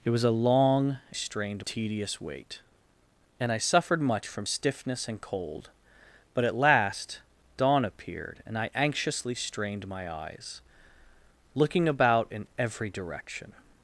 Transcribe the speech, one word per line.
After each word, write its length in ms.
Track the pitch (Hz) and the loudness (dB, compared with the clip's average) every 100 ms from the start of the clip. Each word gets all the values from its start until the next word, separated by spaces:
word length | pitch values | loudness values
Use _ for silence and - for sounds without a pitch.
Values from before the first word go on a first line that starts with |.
It 60 | 120 | 0
was 140 | 117 | 2
a 80 | 120 | 4
long 640 | 113 120 127 135 135 139 131 - | 4 4 6 6 4 2 -2 -10
strained 540 | - - 107 101 101 | -10 -8 -6 -6 -6
tedious 560 | 101 117 110 107 101 - | -6 -4 -4 -2 -4 -6
wait 400 | 78 67 - - _ _ _ _ _ _ _ _ | -8 -10 -12 -20 _ _ _ _ _ _ _ _
and 80 | 120 | -2
I 80 | 110 | 0
suffered 420 | - 175 - 165 | 4 2 4 0
much 280 | 139 104 - | 2 0 -4
from 180 | - | -8
stiffness 640 | 104 - 143 - - 123 - | -6 -2 -2 -2 -8 -6 -6
and 100 | 107 | -8
cold, 520 | - 95 82 76 - _ _ - - - _ | -6 -6 -6 -10 -14 _ _ -20 -20 -20 _
but 100 | - | 0
at 100 | 120 | 0
last 680 | 113 143 135 98 - - - _ _ _ - | 4 6 6 4 -4 -12 -16 _ _ _ 0
dawn 300 | 135 139 107 | 4 4 2
appeared 560 | - - 82 82 82 - | -6 -12 -10 -10 -14 -8
and 120 | 110 | -6
I 100 | 110 | -4
anxiously 600 | - 147 139 156 - 123 | -2 -2 0 -4 -4 -6
strained 540 | 123 - - 104 101 98 | -6 -6 -6 -6 -6 -8
my 240 | 95 87 | -8 -6
eyes, 480 | 78 78 - - - _ - - - - - _ _ _ | -8 -10 -12 -16 -18 _ -20 -20 -20 -20 -20 _ _ _
looking 340 | 127 151 180 165 | 0 2 4 2
about 400 | 135 123 113 110 | 4 6 6 2
in 180 | 104 - - | -8 -10 -4
every 320 | 120 - 107 | -4 -2 -6
direction. 640 | 95 87 78 - - - - _ _ | -6 -8 -10 -12 -16 -16 -20 _ _